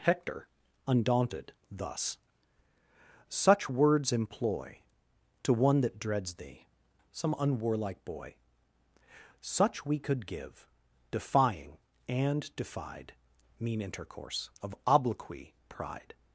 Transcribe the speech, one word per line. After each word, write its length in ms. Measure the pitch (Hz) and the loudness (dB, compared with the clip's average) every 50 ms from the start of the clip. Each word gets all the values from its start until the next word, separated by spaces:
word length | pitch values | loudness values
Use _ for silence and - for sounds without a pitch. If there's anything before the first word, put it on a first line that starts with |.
Hector, 460 | - - 185 - - - - - - _ _ _ _ _ _ _ _ | 4 2 2 2 -2 -8 -8 -8 -12 _ _ _ _ _ _ _ _
undaunted, 640 | - 131 123 107 127 123 123 123 113 - 73 - - - _ _ _ | 2 2 4 4 4 4 4 2 0 -2 -8 -10 -14 -20 _ _ _
thus: 480 | 104 92 98 76 - - - - - _ _ _ _ _ _ _ _ _ _ _ _ _ _ _ _ _ - - - - _ _ | -10 -8 -8 -8 -6 -6 -6 -6 -8 _ _ _ _ _ _ _ _ _ _ _ _ _ _ _ _ _ -20 -20 -20 -20 _ _
"Such 400 | - - - 190 202 196 - | -6 2 6 6 6 6 4
words 460 | - 131 123 147 151 151 147 143 - 123 | -6 2 4 4 6 6 4 2 0 0
employ 680 | 113 110 - - - 123 110 95 71 65 65 - - _ _ _ _ _ _ _ _ _ _ _ _ - | 0 0 -4 -4 -4 -2 -2 -2 -2 -6 -10 -14 -20 _ _ _ _ _ _ _ _ _ _ _ _ 2
To 100 | - 123 | 2 4
one 280 | 110 127 139 139 143 | 4 6 4 6 4
that 180 | 131 113 - 107 | 2 0 -2 -4
dreads 360 | - 110 104 104 95 - - | -4 -2 -2 -2 -4 -6 -12
thee, 320 | - 73 69 69 - - _ _ _ _ _ _ _ _ _ | -12 -16 -16 -16 -18 -20 _ _ _ _ _ _ _ _ _
some 240 | _ - - 156 - - | _ -4 -2 -2 0 0
unwarlike 640 | 143 143 135 113 110 117 110 107 107 98 92 _ _ | 0 0 0 0 0 0 0 0 -2 -4 -6 _ _
boy: 300 | - 80 71 65 69 - _ _ _ _ _ _ _ _ _ _ _ _ _ _ _ - - - - _ _ | -10 -10 -10 -10 -14 -16 _ _ _ _ _ _ _ _ _ _ _ _ _ _ _ -20 -20 -20 -20 _ _
Such 440 | - - - - 202 - - - - | -12 -8 2 2 2 2 2 -4 -2
we 140 | 143 151 143 | -2 -2 -2
could 280 | - - 139 127 107 | 0 -2 -2 -2 -2
give, 400 | - 90 78 69 71 - - - _ _ _ _ _ _ _ _ _ | -6 -8 -8 -8 -12 -14 -20 -20 _ _ _ _ _ _ _ _ _
defying 680 | - 110 - - - 139 135 120 98 80 69 73 76 - _ _ _ _ _ | -6 -6 -4 2 4 6 6 4 2 -4 -12 -18 -20 -20 _ _ _ _ _
and 480 | - 123 127 131 139 147 151 143 - _ | -4 -2 0 0 0 0 -2 -4 -6 _
defied, 580 | - 120 - - - 78 76 69 69 67 - - _ _ _ _ _ _ _ _ _ | -8 -8 -8 -8 -10 -10 -10 -12 -14 -16 -18 -20 _ _ _ _ _ _ _ _ _
Mean 220 | 113 117 113 110 | -4 -2 -2 -2
intercourse 680 | 101 95 - - 82 - - - - - - - - - _ - | -4 -6 -8 -10 -12 -12 -12 -14 -12 -6 -6 -6 -6 -8 _ -12
of 140 | - 101 101 _ _ | -10 -10 -10 _ _
obloquy 680 | 120 135 147 127 120 107 - - - 85 67 69 - _ _ _ _ | 6 6 6 6 4 -4 -4 -8 -12 -12 -12 -14 -18 _ _ _ _
pride! 460 | - - - 80 82 - - _ - _ _ _ | -10 -8 -8 -8 -8 -12 -12 _ -20 _ _ _